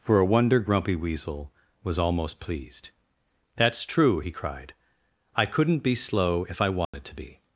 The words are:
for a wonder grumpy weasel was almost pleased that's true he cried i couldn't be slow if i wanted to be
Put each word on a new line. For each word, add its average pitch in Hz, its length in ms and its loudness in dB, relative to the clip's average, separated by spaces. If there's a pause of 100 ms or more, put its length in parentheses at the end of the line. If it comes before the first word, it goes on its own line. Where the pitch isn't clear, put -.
for 110 160 4
a 95 80 6
wonder 117 340 4
grumpy 98 360 0
weasel 76 580 -6 (300)
was 90 160 -2
almost 85 400 0
pleased - 500 -10 (640)
that's 117 300 2
true 127 340 2
he 76 120 -6
cried 69 420 -10 (600)
i 110 100 2
couldn't 156 380 0
be 127 100 2
slow 90 520 0
if - 140 -10
i 101 100 2
wanted 87 340 -4
to - 120 -14
be 73 260 -14 (140)